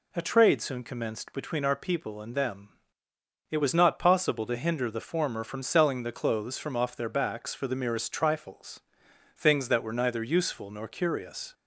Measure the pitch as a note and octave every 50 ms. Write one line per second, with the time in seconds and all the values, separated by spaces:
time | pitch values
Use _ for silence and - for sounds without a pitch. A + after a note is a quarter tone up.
0 | _ _ _ F3 E3+ - - A3+ A3+ G#3 D3 A2 - - C3+ B2 A#2+ - B2 A#2+
1 | A#2 A2 A2 - - - - C#3 C3 - - D3+ C#3 C#3 C#3 - - - F3+ D#3+
2 | - A2+ G#2 G#2+ G#2+ A#2 B2 C#3 C#3 A#2 G2 G2 G#2 G#2 _ _ _ _ _ _
3 | _ _ _ _ _ _ _ _ _ _ D#3+ D3+ D3 C3 C#3+ E3+ F3 D#3+ - -
4 | - F3 F#3 F3+ - - A#2+ A#2 A2 G#2+ A#2+ A#2+ C3+ E3+ E3 C#3+ B2+ A2+ G#2 A2+
5 | - - - E3 D#3 C3+ A2+ A2 A2+ - - C3+ C3 - - E3+ D#3 D3 C3 B2+
6 | A#2 A#2+ - - - C#3 A#2 G#2+ G#2 A#2+ B2+ - - D3+ C3 A#2+ A#2+ A#2+ - -
7 | A#2+ A2+ G#2+ C#3+ B2+ G#2+ G2+ A#2 - - - - C#3 B2 B2+ C3+ B2+ A#2+ A#2 A2+
8 | - - - - E3+ D3+ D#3 D#3 - - - _ - - - - _ _ _ _
9 | _ _ _ _ _ _ _ _ - D3+ D3 C#3+ C3 A#2 C3 A#2 A#2 A2 A2+ A#2+
10 | B2 B2 A#2 A#2 A2+ A#2 D#3 F3+ F3 - - - G#2+ G2+ G#2 G#2+ A2 G#2+ - -
11 | F3+ F3 D#3 G#2+ F#2 F2 F#2 - - - - _ _